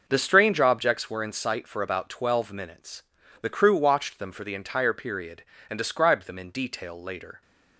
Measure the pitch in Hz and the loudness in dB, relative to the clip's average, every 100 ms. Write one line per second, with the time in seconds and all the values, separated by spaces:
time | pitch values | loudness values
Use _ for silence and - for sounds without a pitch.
0 | _ 131 - 190 214 156 131 117 123 117 | _ 0 6 6 6 4 4 4 0 -2
1 | - 110 107 - 117 113 - 107 98 95 | -4 -6 -6 -4 -4 -4 -6 -6 -2 -4
2 | - - 120 120 104 98 87 - - - | -6 -6 0 0 0 -10 -12 -14 -18 -18
3 | _ _ _ - - - 208 185 143 143 | _ _ _ -8 -8 4 4 6 4 2
4 | - - 98 90 104 98 98 131 123 107 | 0 -10 -12 -10 -10 -10 -6 0 0 0
5 | 123 98 85 85 _ - - 107 113 - | -6 -8 -8 -14 _ -20 -12 -6 -6 2
6 | 165 127 - 92 92 131 127 - 90 87 | 4 4 -2 -12 -10 -8 -8 -8 -12 -10
7 | 90 90 85 - _ _ _ | -10 -10 -12 -20 _ _ _